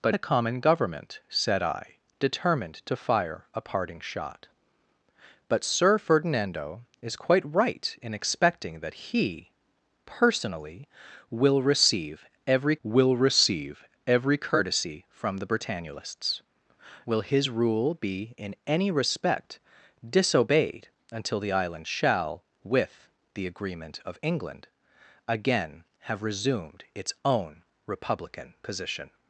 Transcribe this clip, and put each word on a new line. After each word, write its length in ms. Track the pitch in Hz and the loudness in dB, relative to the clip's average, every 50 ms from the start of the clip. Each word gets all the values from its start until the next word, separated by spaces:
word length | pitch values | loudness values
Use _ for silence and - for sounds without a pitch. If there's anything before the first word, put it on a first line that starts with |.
"But 140 | - - | 2 2
a 60 | - 285 | 0 0
common 420 | - - 151 123 117 113 123 127 | 0 0 0 2 2 0 -4 2
Government," 580 | 120 151 165 165 131 92 80 - - _ - - _ _ | 2 2 4 4 0 -4 -4 -10 -12 _ -20 -20 _ _
said 340 | - - - - 101 95 | -4 -2 0 0 0 0
I, 340 | 90 82 71 - - - _ _ _ _ _ _ | 0 -2 -2 -4 -8 -16 _ _ _ _ _ _
determined 560 | - 135 - - - 180 170 135 95 82 - - _ | -2 -2 -2 0 0 2 2 2 -2 -8 -10 -16 _
to 80 | - 131 | -6 -6
fire 520 | - - - 120 107 90 82 78 - - _ _ | -4 0 2 2 2 2 -2 -6 -10 -14 _ _
a 60 | 113 | -10
parting 380 | _ - - 98 90 85 85 82 | _ -4 -4 -4 -4 -4 -8 -12
shot. 480 | - - - 98 80 71 - - - - _ _ _ _ _ _ _ _ _ _ _ _ _ _ - - - _ _ _ | -12 -8 -8 -6 -8 -8 -10 -14 -20 -20 _ _ _ _ _ _ _ _ _ _ _ _ _ _ -20 -20 -20 _ _ _
"But 160 | 113 110 - | 0 0 0
Sir 340 | - - - 175 190 214 208 | -2 0 4 4 4 4 4
Ferdinando 840 | - - 160 156 160 170 147 113 101 95 85 78 73 76 82 113 123 _ _ _ | 4 4 4 4 4 2 0 0 -2 -2 -4 -6 -6 -8 -10 -12 -14 _ _ _
is 140 | - 117 - | -10 -10 -10
quite 260 | - - - 170 190 - | -8 4 4 4 4 4
right 520 | 151 147 185 240 233 - - - - - _ | 2 0 2 2 2 -2 -6 -8 -8 -8 _
in 140 | - 117 107 | -8 -8 -8
expecting 680 | 101 - - - _ 180 170 - _ - 87 80 80 | -6 -4 -6 0 _ 2 2 2 _ -10 -10 -8 -8
that 140 | 80 80 - | -8 -8 -10
he 580 | - - - - 240 175 104 82 78 85 _ _ _ _ _ _ _ _ _ _ _ _ | -10 -10 -2 0 0 0 0 -4 -8 -14 _ _ _ _ _ _ _ _ _ _ _ _
personally 840 | - - - 240 240 220 - - 110 90 80 76 76 82 101 143 _ _ - - - - - - _ | -20 0 4 4 4 4 2 -4 -6 -6 -8 -10 -12 -12 -14 -18 _ _ -20 -20 -20 -20 -20 -12 _
will 320 | 120 113 131 139 139 139 | 0 4 4 6 6 4
receive 640 | 127 139 143 - - - - 95 78 73 76 - - - _ _ _ | 4 2 4 4 4 2 2 0 -4 -6 -12 -14 -18 -20 _ _ _
every 300 | - 131 131 135 147 156 - | 2 2 2 4 0 0 0
will 340 | - 107 110 131 131 131 127 | -2 2 4 6 6 6 6
receive 680 | 120 131 135 - - - - 101 78 71 69 76 - - _ _ _ _ | 4 4 4 6 4 4 4 2 -2 -4 -8 -12 -16 -20 _ _ _ _
every 320 | - 123 123 127 135 147 | 2 2 2 4 2 0
courtesy 680 | 143 - - - - 185 90 - - - - 76 78 _ _ | 0 0 0 2 2 2 2 -2 -2 -4 -4 -8 -10 _ _
from 280 | _ - - 107 95 98 | _ -6 -4 -4 -4 -4
the 80 | 95 | -2
Britannulists. 960 | - 113 110 - - 104 87 85 78 71 - - - - _ - - - - _ _ _ _ _ _ _ _ - - - - - | -2 -4 -4 -2 -6 -6 -6 -8 -10 -12 -12 -12 -14 -14 _ -6 -6 -6 -6 _ _ _ _ _ _ _ _ -20 -20 -20 -14 -4
Will 160 | 120 113 110 | 0 0 0
his 280 | 104 - 139 139 139 135 | 0 2 2 2 2 0
rule 460 | 117 113 120 117 110 110 117 147 170 | 0 2 2 4 4 2 2 0 -2
be 400 | - - 98 95 95 107 117 127 | -2 -4 -4 -4 -4 -6 -10 -10
in 180 | - 110 101 101 _ _ | -10 -10 -10 -10 _ _
any 240 | - 151 170 196 202 | -2 0 0 0 2
respect 720 | 170 143 123 - - - - 180 123 - _ _ - - _ _ _ - - _ _ _ - | 2 0 0 0 -2 0 0 0 0 0 _ _ -20 -20 _ _ _ -20 -20 _ _ _ -14
disobeyed 840 | 113 117 185 185 - - 135 117 107 139 156 127 - - - - _ _ _ _ - 113 | 0 2 2 2 6 4 4 4 6 4 4 4 2 -4 -12 -18 _ _ _ _ -10 -10
until 260 | 113 107 - 120 101 | -8 -4 -4 -4 -2
the 140 | 101 101 95 | 0 0 0
island 340 | 95 92 87 85 80 82 | 0 0 -2 -6 -8 -8
shall, 560 | - - - - 139 113 92 82 78 78 82 _ _ _ _ _ | -8 -4 2 2 4 4 2 0 -2 -6 -8 _ _ _ _ _
with 440 | 98 123 127 104 - - - - _ _ _ _ _ _ | 2 2 2 2 0 -6 -20 -20 _ _ _ _ _ _
the 120 | 101 95 | -6 -6
agreement 540 | 90 87 - 101 95 90 82 80 80 76 - - | -6 -6 -6 -6 -6 -6 -8 -12 -14 -14 -12 -12
of 140 | 92 87 - | -12 -12 -6
England, 460 | - 156 175 147 92 76 67 - - _ _ _ _ _ _ _ - - _ _ _ - | -4 -4 -2 -2 -4 -8 -10 -14 -20 _ _ _ _ _ _ _ -20 -20 _ _ _ -4
again 560 | 117 113 104 131 123 107 85 76 73 82 - _ _ _ | -4 0 2 2 2 2 0 -4 -10 -18 -20 _ _ _
have 220 | - - 113 101 107 | -8 -6 -6 -4 -2
resumed 600 | 110 104 98 107 135 135 104 82 76 - - - _ _ | -4 -4 0 0 0 0 0 -4 -10 -16 -20 -20 _ _
its 200 | 101 95 - - _ - | -10 -10 -10 -10 _ 0
own 400 | 139 131 110 87 78 76 85 _ _ _ _ _ | 2 2 2 0 -4 -12 -20 _ _ _ _ _
republican 680 | - 101 - - - 113 92 87 - - - - - _ _ - | -10 -10 -8 -4 -4 -4 -4 -4 -12 -12 -14 -14 -16 _ _ -12
position." 480 | - 101 92 92 - - - 71 - _ _ _ | -10 -10 -8 -8 -8 -8 -10 -10 -14 _ _ _